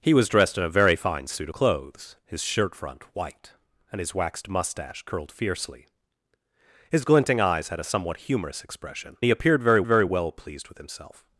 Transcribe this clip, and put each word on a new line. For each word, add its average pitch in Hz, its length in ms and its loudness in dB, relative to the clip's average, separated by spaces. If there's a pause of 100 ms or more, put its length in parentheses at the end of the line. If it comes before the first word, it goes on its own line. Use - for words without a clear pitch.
He 160 140 4
was 120 140 4
dressed 101 280 4
in 95 60 -2
a 85 60 -2
very 92 260 4
fine 78 340 -4
suit 76 260 -8
clothes, 73 720 -2
his - 160 -10
shirt - 340 -2
front - 280 -14 (100)
white, - 400 -10 (380)
and 104 80 -8
his 87 160 -8
waxed 90 340 -4
mustache 90 540 -6
curled 78 280 -8
fiercely. - 560 -8 (1040)
His 151 140 0
glinting 139 340 4
eyes 87 300 0
had 85 100 -6
a 82 40 -8
somewhat 85 340 -4
humorous 95 460 -4
expression, - 640 -16
he 120 60 4
appeared 147 300 4
very 113 240 6
very 113 200 4
well 87 260 0
pleased - 380 -16
with - 100 -20
himself. - 460 -18 (140)